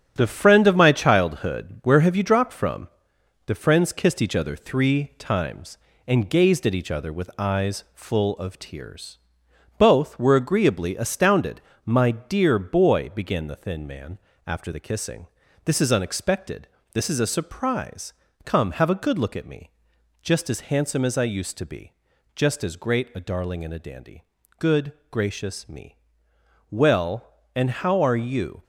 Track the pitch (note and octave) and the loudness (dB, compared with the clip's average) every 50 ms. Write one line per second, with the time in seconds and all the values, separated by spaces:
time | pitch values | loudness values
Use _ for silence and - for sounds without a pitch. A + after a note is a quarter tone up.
0 | _ _ _ - B2 - - - - G3+ G3+ G#3 G#3+ G3+ F#3 F#3 F3 D#3 C#3+ - | _ _ _ -2 -2 -2 -2 2 6 6 8 8 6 6 6 8 6 6 6 4
1 | - B2 A2 G2 F2+ E2 D2+ - - E2+ C2+ A1+ A1 F#2 G2+ G#2 - A#2+ C3+ D3+ | 4 4 4 6 4 2 -2 -6 -6 -6 -6 -6 -10 -12 -18 -4 2 6 6 6
2 | D#3 F3+ F3 G3 G3 - G#3+ A#3 B3 A#3+ - - - E2 A#1 G1+ G2 - _ _ | 6 4 2 0 2 2 2 2 2 -2 -4 -4 -4 -4 -4 -6 -12 -16 _ _
3 | _ _ _ _ _ _ _ _ _ - G#2+ - - D#3 D3+ E3+ F3+ - - - | _ _ _ _ _ _ _ _ _ -8 -8 0 2 4 4 4 4 0 -2 0
4 | - F3+ - - A#2+ F#2+ - F#2 D2+ C#2+ C#2+ - _ - - C3 C3 C3+ C#3 C#3+ | 0 0 0 0 -4 -2 -2 -4 -4 -4 -8 -10 _ -6 -2 0 0 2 2 0
5 | C#3+ - _ _ - - A2+ F#2 E2 C2+ G#1 G1+ - - - _ _ _ _ _ | -2 -6 _ _ -4 -2 -2 -2 -2 -4 -8 -12 -18 -18 -20 _ _ _ _ _
6 | _ - B2 B2 G#2+ F2+ - E3+ F#3 F#3 F#3 - - A#2 F#2+ F2+ E2+ - E2+ D2+ | _ 0 2 2 2 2 2 4 4 4 4 2 0 0 -2 -2 -4 -4 -6 -6
7 | D2 D#2+ D#2 F2 F2+ - - - G2+ G2+ G2 G2 G2 G2+ G2 - - _ _ - | -6 -6 -8 -8 -8 -10 -6 -4 -2 -2 0 0 -2 -2 -4 -8 -12 _ _ -20
8 | - - A#2+ G#2+ G2+ G2+ G2+ - F#2 F#2 - _ - - - D2+ B1 A1 G1+ - | -8 -2 0 0 0 0 -2 -4 -8 -10 -10 _ -18 -16 -14 -14 -14 -16 -16 -18
9 | - - - _ _ _ _ _ _ _ _ _ _ _ _ _ - A3+ D#3+ C3 | -20 -20 -20 _ _ _ _ _ _ _ _ _ _ _ _ _ 6 6 6 4
10 | D3+ - - - B2 C3 C#3 C3+ B2+ - F#3 A3 G#3+ D3 F#2 E2+ E2+ F2 F#2+ - | 2 -4 -8 0 2 4 4 4 2 0 0 2 2 2 0 0 -6 -6 -4 -4
11 | A#2 - - - F3+ F#3+ G3+ F3+ - D#2 A1+ - _ _ _ _ _ A2 A2+ B2+ | -6 -8 -2 0 2 4 4 2 0 -2 -8 -12 _ _ _ _ _ 0 2 4
12 | B2 A#2+ A#2 A2+ - _ G3 G3+ F#3 D#3+ A#2+ G2+ F#2 - - F3 F#3+ E3 A2 D#2+ | 4 2 0 -2 -6 _ 0 2 2 4 2 2 -2 0 2 4 4 4 4 2
13 | D2 - - A2 F#2+ - G2+ E2+ D#2 D2+ C#2+ - - G2+ F2 D2+ D2+ C#2+ C#2 C#2 | 0 -4 -8 -8 -4 -4 -4 -4 -4 -6 -10 -10 -8 -8 -8 -8 -8 -12 -12 -14
14 | C2+ D2+ F#2 - _ _ _ _ _ - E2 E2 - F2+ D#2+ D2+ - - A2 G#2 | -14 -14 -16 -16 _ _ _ _ _ -8 -8 -8 -8 -10 -10 -10 -8 -8 -8 -8
15 | - - A#1+ A1 F2+ _ _ _ _ _ _ _ _ - D#3 - D3 B2 B2 G2+ | -8 -10 -12 -14 -18 _ _ _ _ _ _ _ _ -4 0 0 2 2 2 0
16 | F#2 - - - - - F#3+ F#3+ - - - - - _ _ _ _ _ _ A2+ | 0 -4 -8 -6 -2 -2 -2 -2 -4 -14 -14 -14 -14 _ _ _ _ _ _ -6
17 | - - E3 A#2+ A2+ G#2 - E3+ E3 _ - - - C4 B3+ - E2+ - - - | -4 -2 -2 -2 -2 -2 -2 -4 -6 _ -12 -6 -6 -4 -4 -4 -6 -10 -14 -16
18 | - - _ _ _ _ _ _ _ - - E3+ A#2 F#2 E2 - E3 D#3 F#3 F#3+ | -18 -18 _ _ _ _ _ _ _ 0 0 0 0 0 0 0 0 0 0 -2
19 | - D4 C4+ F3 A2+ G2 - F2 C#2 C#2 C2+ G#1+ - _ _ _ _ _ _ _ | -2 -2 0 0 -2 -4 -4 -10 -12 -12 -18 -18 -20 _ _ _ _ _ _ _
20 | _ _ _ _ _ - E3 D#3+ - - - - - - D3 C#3 D3 - - C#3 | _ _ _ _ _ -2 -2 0 0 -6 -6 -6 -4 -2 -2 -2 -2 -2 -2 -2
21 | B2+ B2+ A#2+ C#3 B2 A#2 G2+ F#2+ F2+ - - - F#2 D2 C#2+ G#1+ G1+ - _ _ | -2 0 0 -2 -2 -2 -2 -4 -6 -6 -10 -10 -12 -12 -12 -16 -16 -20 _ _
22 | _ _ _ _ _ _ _ - D3 D3 C#3+ - - F2 D#2+ E2 - A2+ A#2+ B2 | _ _ _ _ _ _ _ 0 0 0 0 -2 -6 -8 -8 -8 -4 -2 -2 -2
23 | B2+ - - F#2+ F2+ - F#2 F2+ F2+ F2+ F2+ E2+ E2 D#2+ E2 E2 - D2 C2 B1+ | -2 -6 -10 -12 -8 -6 -4 -4 -4 -4 -6 -6 -6 -8 -10 -10 -12 -14 -16 -16
24 | B1 - - D#2+ _ _ _ _ _ _ _ _ - D#3+ D3+ D3 C#3 - - _ | -18 -20 -20 -20 _ _ _ _ _ _ _ _ 0 0 0 0 -2 -4 -16 _
25 | _ _ - A#2 G#2 G2+ - - - G2 - - - - D#2+ C#2 - - _ _ | _ _ -4 -2 -2 -2 -4 -6 -10 -10 -10 -10 -16 -16 -18 -18 -18 -20 _ _
26 | _ _ _ _ _ _ _ _ _ _ _ _ _ _ G#2 G#2+ C#3+ D#3 B2 F#2 | _ _ _ _ _ _ _ _ _ _ _ _ _ _ 0 2 4 4 4 2
27 | E2+ E2+ G2 A#2 - _ _ _ _ _ _ B2+ C3 C3 B2 - - F3+ F#3+ F#3+ | 0 -4 -6 -8 -10 _ _ _ _ _ _ -2 -2 -2 -2 -4 -2 -2 0 2
28 | D#3 C3 A#2+ A#2 A#2 B2 C3 B2+ F2+ B1 G1+ D#2+ _ | 2 0 0 -2 -2 -4 -4 -4 -4 -6 -8 -16 _